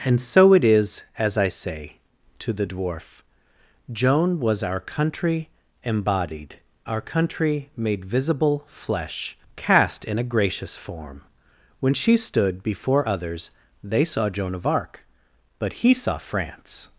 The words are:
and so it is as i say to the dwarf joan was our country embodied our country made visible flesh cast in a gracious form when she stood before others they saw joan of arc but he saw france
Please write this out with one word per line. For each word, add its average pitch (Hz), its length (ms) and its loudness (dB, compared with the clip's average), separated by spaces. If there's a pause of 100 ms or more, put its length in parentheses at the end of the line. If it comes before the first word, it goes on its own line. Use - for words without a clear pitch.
and 123 160 2
so 190 340 6
it 175 100 6
is 107 400 4 (160)
as 107 180 0
i 98 100 4
say 78 500 -4 (420)
to - 140 -4
the 101 120 0
dwarf 92 600 -6 (680)
joan 147 480 2
was 110 240 0
our 92 160 -2
country 160 720 -2 (340)
embodied 95 760 -2 (300)
our 113 140 -4
country 156 760 -2
made 107 280 -2
visible 143 640 0
flesh - 680 -8 (200)
cast - 480 2
in 104 120 -4
a 123 120 -4
gracious 101 480 -2
form 76 460 -12 (560)
when 135 160 2
she 226 200 4
stood 98 460 0
before 131 480 0
others 85 440 -4 (340)
they 110 180 0
saw 113 260 0
joan 95 260 -4
of 90 120 -6
arc 139 380 -4 (560)
but 101 140 -4
he 247 200 4
saw 82 220 -2
france - 720 -8 (100)